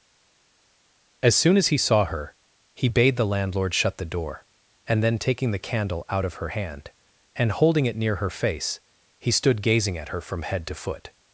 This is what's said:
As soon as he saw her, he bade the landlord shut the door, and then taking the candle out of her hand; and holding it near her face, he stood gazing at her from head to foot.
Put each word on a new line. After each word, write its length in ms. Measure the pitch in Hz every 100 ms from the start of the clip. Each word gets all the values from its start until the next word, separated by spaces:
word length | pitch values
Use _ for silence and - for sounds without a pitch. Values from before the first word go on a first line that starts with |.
| _ _ _ _ _ _ _ _ _ _ _ _
As 140 | 127
soon 220 | - 165 196
as 100 | -
he 100 | 143
saw 280 | - 107
her, 300 | 92 80 73 _ _ _ _
he 140 | - 123
bade 300 | 117 127 123
the 100 | 104
landlord 480 | 101 98 95 95
shut 240 | - 101 -
the 80 | 82
door, 400 | 87 78 69 _ _ _ _ -
and 160 | 110
then 160 | 113 113
taking 320 | - 123 123
the 80 | 101
candle 480 | - 113 101 85 -
out 160 | 98
of 100 | 92
her 140 | - 82
hand; 440 | 110 90 73 - _ _ _ _ -
and 160 | 117
holding 340 | - 160 160 127
it 100 | 110
near 200 | 110 98
her 140 | 98
face, 500 | - 113 76 - - _ _ _ _
he 120 | 120
stood 320 | - 139 113
gazing 340 | 110 113 101 85
at 120 | 76
her 120 | 90
from 220 | - 90
head 240 | 80 92 82
to 80 |
foot. 360 | 76 - - - _ _